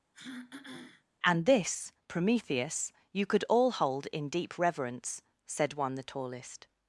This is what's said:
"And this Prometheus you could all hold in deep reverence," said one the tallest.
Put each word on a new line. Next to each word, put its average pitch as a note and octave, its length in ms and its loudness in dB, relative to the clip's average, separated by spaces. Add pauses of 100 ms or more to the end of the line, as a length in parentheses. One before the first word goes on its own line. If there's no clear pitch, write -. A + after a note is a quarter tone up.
(1200)
"And E3+ 220 4
this - 460 4 (160)
Prometheus E3+ 840 0 (200)
you G3 140 0
could - 220 2
all A#3+ 240 6
hold C#3 360 0
in D3 220 -4
deep F3 300 -4
reverence," C#3+ 640 -2 (240)
said C#3+ 280 -2
one C3+ 220 -2
the C3+ 60 -8
tallest. B2+ 640 -10 (220)